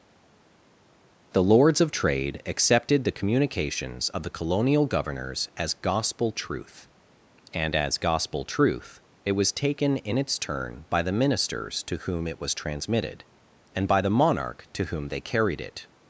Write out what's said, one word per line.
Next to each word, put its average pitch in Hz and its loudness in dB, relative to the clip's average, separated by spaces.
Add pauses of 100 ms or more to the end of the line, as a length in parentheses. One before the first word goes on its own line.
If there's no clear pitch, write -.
(1300)
The 95 4
Lords 127 6
of 160 4
Trade 69 0
accepted 120 2
the 101 -2
communications 82 -2
of 80 -6
the - -8
colonial 120 2
governors 69 -4
as 113 -4
gospel 110 -2
truth, - -10 (640)
and 80 -2
as 73 0
gospel 80 -2
truth - 0 (240)
it 101 0
was 98 0
taken 143 0
in 107 -2
its 135 -2
turn 67 -6
by 85 2
the 90 0
ministers 104 -2
to 85 -4
whom 82 -4
it 78 -6
was - -4
transmitted 76 -4 (500)
and 95 0
by 95 6
the 98 2
monarch 104 2
to 98 -2
whom 76 -4
they 71 -6
carried 104 0
it. - -12 (220)